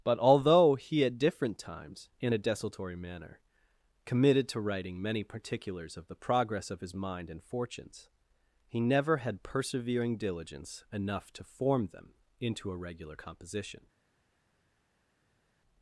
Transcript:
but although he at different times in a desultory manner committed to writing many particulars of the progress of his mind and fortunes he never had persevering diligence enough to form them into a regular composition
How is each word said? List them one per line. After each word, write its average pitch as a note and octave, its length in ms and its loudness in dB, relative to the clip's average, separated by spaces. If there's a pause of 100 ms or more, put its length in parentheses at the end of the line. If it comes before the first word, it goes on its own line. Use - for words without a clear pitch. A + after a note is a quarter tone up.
but A#2+ 160 2
although C#3+ 560 8
he D3 280 0
at B2 140 2
different B2 420 0
times - 500 -12 (100)
in B2 140 2
a A2+ 80 2
desultory G2+ 560 -4
manner F2 460 -12 (640)
committed C3 440 4
to A#2 120 -6
writing F#2 400 -4
many G#2+ 220 -2
particulars F#2 760 -10
of D#2+ 100 -14
the F2 80 -14
progress A#2 560 -2
of F#2+ 100 -8
his F2+ 140 -12
mind F#2 340 -6
and D#2+ 140 -12
fortunes - 640 -10 (600)
he A#2 120 -2
never C#3 380 4
had A#2 240 -6
persevering A#2+ 760 -2
diligence E2 760 -8
enough G2+ 400 -4
to - 120 -14
form C3 420 0
them - 280 -16 (260)
into A2 300 -4
a F2+ 60 -6
regular F2 400 -10
composition F2 680 -10 (2000)